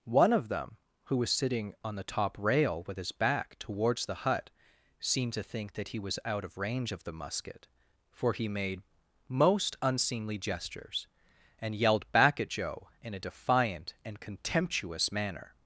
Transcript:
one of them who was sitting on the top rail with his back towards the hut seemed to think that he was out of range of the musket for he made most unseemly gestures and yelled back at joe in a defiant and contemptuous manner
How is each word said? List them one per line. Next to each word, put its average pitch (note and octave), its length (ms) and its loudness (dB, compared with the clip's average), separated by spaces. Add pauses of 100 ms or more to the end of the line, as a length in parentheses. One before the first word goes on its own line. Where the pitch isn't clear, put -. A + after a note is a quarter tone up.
one D3 280 6
of C3 160 0
them F2+ 280 -4 (280)
who C3+ 120 0
was A#2+ 140 0
sitting A#2 420 -2 (100)
on G#2+ 120 -4
the G2 80 -6
top - 340 -2
rail G#2 500 2
with F#2+ 100 -6
his F#2 140 -6
back A#2+ 480 0
towards A2 460 0
the F#2+ 100 -6
hut A#2+ 340 0 (500)
seemed B2 340 0
to G#2 100 -4
think G#2+ 300 -8
that G#2 160 -6
he A2 100 -4
was G2 260 -4
out G#2 180 -2
of - 140 -10
range A2+ 340 -2
of - 120 -8
the - 80 -6
musket - 560 -10 (440)
for A#2+ 220 0
he A2+ 140 -2
made G2 340 -4 (460)
most E3 540 2
unseemly A#2 560 0
gestures - 720 -6 (520)
and G#2+ 160 -4
yelled A2 360 4
back C3 280 6
at G#2+ 120 -4
joe - 400 -6 (120)
in A2+ 120 -10
a G2 60 -8
defiant G#2+ 760 0 (100)
and A2 140 -10
contemptuous G2+ 920 -2
manner G2+ 440 -4 (100)